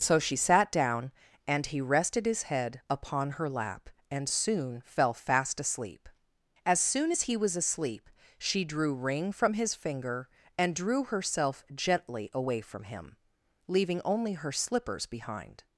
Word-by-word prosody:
So 165 - +7
she 150 -3 +1
sat 180 +9 +6
down, 130 -5 +1 0.3
and 145 -1 +1
he 145 +1 -4
rested 155 - +2
his 225 -1 +1
head 130 -3 -3
upon 140 0 -2
her 160 +2 -3
lap, 110 -8 -6 0.2
and 140 0 -4
soon 135 - +1
fell 125 -2 +2
fast 130 +3 +1
asleep. 145 - -4 0.6
As 180 -1 +6
soon 275 - +4
as 345 -2 +3
he 245 - -1
was 210 -5 +1
asleep, 155 - -1 0.3
she 195 - +1
drew 155 -3 -1
ring 140 +9 -2
from 215 0 +2
his 225 -1 +1
finger, 130 -4 -5 0.3
and 180 -1 +3
drew 230 - 0
herself 175 - -1
gently 120 - -1
away 130 -3 -1
from - - -13
him, - - -13 0.5
leaving 180 -1 +1
only 210 +2 0
her 150 -4 -6
slippers 245 - -1
behind. 110 -4 -11
150 Hz, 155 wpm, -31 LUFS, 130-190 Hz, 0.6 s, So